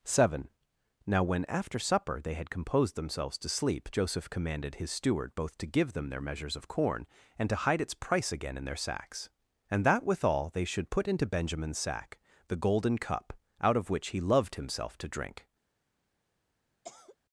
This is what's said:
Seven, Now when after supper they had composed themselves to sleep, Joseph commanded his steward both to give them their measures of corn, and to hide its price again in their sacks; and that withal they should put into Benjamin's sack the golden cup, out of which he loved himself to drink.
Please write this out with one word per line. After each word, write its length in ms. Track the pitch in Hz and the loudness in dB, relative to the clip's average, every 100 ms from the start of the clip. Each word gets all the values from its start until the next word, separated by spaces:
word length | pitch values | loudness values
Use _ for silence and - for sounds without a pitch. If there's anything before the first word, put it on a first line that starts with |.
Seven, 460 | - - 110 76 - _ _ _ _ _ | 2 6 6 4 -6 _ _ _ _ _
Now 160 | - 98 | 2 4
when 240 | 90 90 | 4 2
after 320 | - 170 190 120 | 0 -2 -2 -4
supper 440 | - 196 - 69 | 2 2 2 -4
they 120 | 80 | -4
had 160 | 80 78 | -4 -4
composed 460 | 90 82 139 123 | -6 2 2 2
themselves 420 | - 80 - 69 - | 0 -4 -4 -4 -4
to 120 | 85 | -4
sleep, 400 | - 143 73 - | 0 0 0 -2
Joseph 400 | - 92 90 - | -2 0 -2 -4
commanded 440 | 92 82 76 71 | -4 -2 -2 -4
his 160 | - 80 | -6 -6
steward 440 | - 135 87 64 | -2 0 0 -2
both 220 | - 80 - | -4 -4 -4
to 80 | 78 | -2
give 260 | 147 156 | 0 0
them 160 | 80 73 | -2 -4
their 120 | 65 | -4
measures 340 | 71 71 73 | -4 -6 -6
of 120 | 71 - | -8 -6
corn, 380 | - 135 60 - - - - | 0 0 0 -8 -18 -18 -4
and 100 | 110 | 0
to 60 | |
hide 260 | 104 - 160 | 2 2 0
its 120 | 147 | -2
price 380 | - - 180 - | -6 -2 0 0
again 260 | 76 71 67 | -4 -4 -6
in 80 | |
their 100 | 67 | -6
sacks; 540 | - - 65 - - - _ _ _ _ | -4 -4 -6 -8 -14 -14 _ _ _ _
and 160 | 101 | 4
that 180 | 101 208 | 4 4
withal 460 | - 185 98 71 80 | 2 2 2 2 0
they 160 | 92 | -2
should 240 | 87 - 85 | -2 -2 0
put 180 | - 101 | 0 0
into 200 | 92 104 | 0 0
Benjamin's 500 | 90 85 80 78 78 | 0 0 -2 -4 -4
sack 420 | - 58 - - _ _ _ | -4 -4 -8 -20 _ _ _
the 80 | |
golden 420 | 87 98 104 117 117 | 0 4 4 2 0
cup, 360 | - 76 - - _ _ | 0 -4 -4 -16 _ _
out 160 | 104 | 4
of 140 | 117 95 | 4 2
which 220 | 87 - | -2 0
he 100 | 92 | -2
loved 340 | 87 135 98 | 4 4 4
himself 420 | - 67 - 58 - | -6 -6 -6 -6 -6
to 100 | 76 | -8
drink. 400 | 76 52 - _ _ _ _ _ _ _ _ _ _ _ _ _ _ - - - - _ | -6 -8 -10 _ _ _ _ _ _ _ _ _ _ _ _ _ _ -20 -20 -20 -20 _